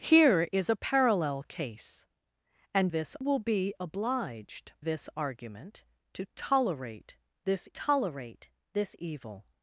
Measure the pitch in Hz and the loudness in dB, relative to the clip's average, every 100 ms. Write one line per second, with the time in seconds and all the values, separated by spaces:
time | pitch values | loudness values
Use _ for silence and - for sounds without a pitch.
0 | - 320 311 180 165 196 180 220 - 269 | 8 8 8 6 2 0 0 -2 2 2
1 | 254 196 151 139 - - 131 104 - - | 4 4 0 -2 -8 -6 -6 -6 -12 -14
2 | _ _ _ _ _ _ _ 196 190 160 | _ _ _ _ _ _ _ 0 2 0
3 | 160 - 269 277 214 208 190 - 170 190 | -4 -4 0 0 2 0 0 -4 -8 -4
4 | 226 262 170 117 104 - - _ 156 160 | -2 -2 -4 -8 -12 -16 -18 _ -4 -4
5 | - - 143 120 117 104 165 - _ _ | -6 -4 -4 -4 -10 -10 -14 -18 _ _
6 | _ - 196 - - 269 233 139 123 110 | _ -10 -8 -8 2 2 2 -2 -6 -10
7 | - - _ _ - 190 - - - 285 | -18 -20 _ _ -2 -2 -4 -4 2 2
8 | 196 139 120 - - _ _ 202 208 - | 2 -4 -10 -12 -20 _ _ -4 -4 -6
9 | 170 151 113 101 - _ | -8 -6 -8 -12 -16 _